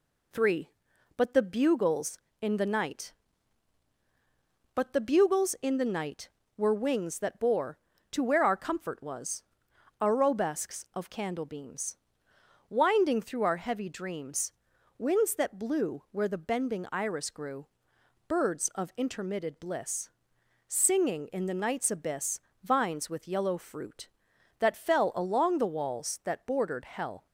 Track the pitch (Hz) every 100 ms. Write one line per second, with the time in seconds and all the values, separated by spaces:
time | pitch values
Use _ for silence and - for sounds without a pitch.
0 | _ _ _ - 220 170 - _ _ _
1 | _ - 247 269 196 208 294 302 185 151
2 | - - _ _ 214 208 202 214 180 -
3 | - _ _ _ _ _ _ _ _ _
4 | _ _ _ _ _ _ _ - 254 277
5 | 220 302 392 381 381 - 269 269 247 180
6 | 151 143 - _ _ - 208 214 262 240
7 | 170 - 202 - 233 208 131 156 _ _
8 | _ - 247 302 247 190 - 330 - -
9 | 147 127 135 - _ _ _ _ _ _
10 | 208 240 277 226 170 151 - - - -
11 | 180 - 196 170 147 147 135 80 - -
12 | _ _ _ _ _ _ _ 214 330 440
13 | 330 233 - 247 196 170 202 214 190 151
14 | 185 165 135 147 - _ _ _ _ _
15 | 247 392 427 - 277 190 226 302 180 139
16 | _ 202 208 185 160 233 262 202 180 180
17 | 214 160 - - 143 139 147 _ _ _
18 | _ _ _ 339 240 156 - - 180 -
19 | 254 - 190 202 165 143 175 127 - -
20 | - _ _ _ _ _ _ - - 381
21 | 320 160 147 185 185 185 214 269 - 180
22 | 160 143 - - _ _ - 269 208 156
23 | - 165 - 190 196 175 - - - -
24 | - _ _ _ _ _ 220 - - 320
25 | 196 - 185 220 339 349 208 156 139 123
26 | 151 - - 165 - 269 190 131 - -
27 | 151 95 _